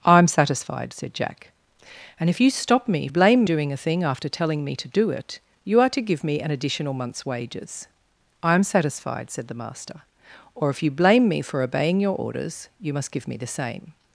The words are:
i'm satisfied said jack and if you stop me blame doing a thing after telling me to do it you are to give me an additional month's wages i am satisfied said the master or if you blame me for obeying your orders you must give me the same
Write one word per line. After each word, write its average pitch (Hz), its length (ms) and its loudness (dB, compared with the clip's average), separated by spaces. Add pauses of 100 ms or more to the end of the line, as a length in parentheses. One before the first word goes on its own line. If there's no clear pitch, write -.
i'm 175 240 8
satisfied 131 640 -2
said - 200 -12
jack - 380 -8 (680)
and 165 80 0
if 175 140 0
you 254 80 6
stop - 380 0
me 143 200 0
blame 196 380 4
doing 151 260 0
a 139 80 -6
thing 165 240 -2
after 143 280 -2
telling 156 340 -2
me 139 100 -6
to - 140 -10
do 202 220 0
it - 300 -8 (240)
you 220 180 4
are 254 80 4
to 269 100 -4
give 202 240 -2
me 147 160 -2
an 151 100 -6
additional 143 440 -4
month's 123 320 -8
wages - 640 -10 (540)
i 165 120 4
am 190 100 6
satisfied 131 680 -2
said 117 180 -10
the 120 120 -10
master - 440 -14 (500)
or 143 160 0
if - 120 -6
you 156 80 0
blame 190 380 4
me 147 140 0
for 139 200 -4
obeying 143 380 0
your 196 160 0
orders 123 540 -8 (100)
you 151 140 -4
must 143 180 -4
give - 160 -6
me - 80 -6
the 127 100 -10
same 131 460 -8 (240)